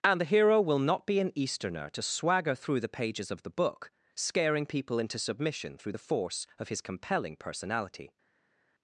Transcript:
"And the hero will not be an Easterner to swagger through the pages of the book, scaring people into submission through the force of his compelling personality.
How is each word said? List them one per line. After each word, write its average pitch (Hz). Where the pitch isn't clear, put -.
"And 190
the 175
hero 214
will 151
not 147
be 202
an 196
Easterner 87
to -
swagger 160
through 135
the 110
pages 110
of 92
the -
book, -
scaring 151
people 135
into 113
submission 113
through -
the 95
force -
of 117
his -
compelling 95
personality. 92